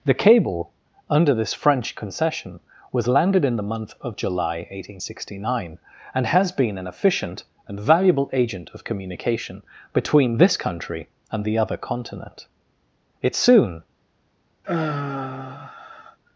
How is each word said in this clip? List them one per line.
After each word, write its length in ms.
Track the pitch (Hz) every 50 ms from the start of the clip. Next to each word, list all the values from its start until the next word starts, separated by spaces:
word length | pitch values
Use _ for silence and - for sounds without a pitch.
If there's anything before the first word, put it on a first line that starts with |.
| _
The 120 | 143 131
cable, 580 | - - 208 233 233 151 110 90 85 82 - _ _ _ _ _ _ _ _
under 240 | 143 151 170 151 127
this 180 | 110 110 - -
French 420 | - - 147 143 131 113 - -
concession, 640 | - 117 101 - - 160 165 - - - 92 87 - _ _ - - - _
was 160 | - 123 110
landed 380 | 120 123 139 170 190 202 185 147
in 100 | 127 120
the 80 | 110 101
month 300 | 104 113 110 110 - - _
of 140 | - 123 104
July, 520 | - - 98 92 90 85 82 82 85 82 -
eighteen 300 | 95 98 90 - 101 92
sixty 380 | - - 110 - - - 98 98
nine, 380 | 101 117 131 120 92 82 82 - _ - - - - - -
and 100 | 135 127
has 260 | - - 180 196 175 -
been 240 | - 131 110 101
an 100 | 95 92
efficient 560 | 92 - - - 196 180 - - 87 85 - - _ _ _ _
and 100 | - 98
valuable 520 | 101 104 120 156 180 190 190 156 135 139 -
agent 400 | - 131 123 110 - 90 87 - -
of 120 | - -
communication 760 | - 110 98 95 92 90 - - 123 117 110 - - 92 95 _ _ - - - _ _
between 440 | 147 - - - 151 135 120 113
this 180 | 113 165 196 -
country 540 | - - 104 87 82 - - 85 82 78 _ _ _ _ _
and 120 | - 107 104
the 140 | 107 110
other 180 | 110 110 - -
continent. 720 | - - - 120 123 120 - 113 - - - - - - _ _ _ _ _ _ _ _ _ _ _ _ _ _ _
It 140 | - 127 -
soon 480 | - - 247 254 220 127 92 85 82 - _ _ _ _ _ _ _ _ _ _ _ _ _ _ _ _ - 175 165 160 156 147 143 143 139 135 135 131 131 131 131 131 131 135 143 147 139 - - - - - - - - _ _ _ _ _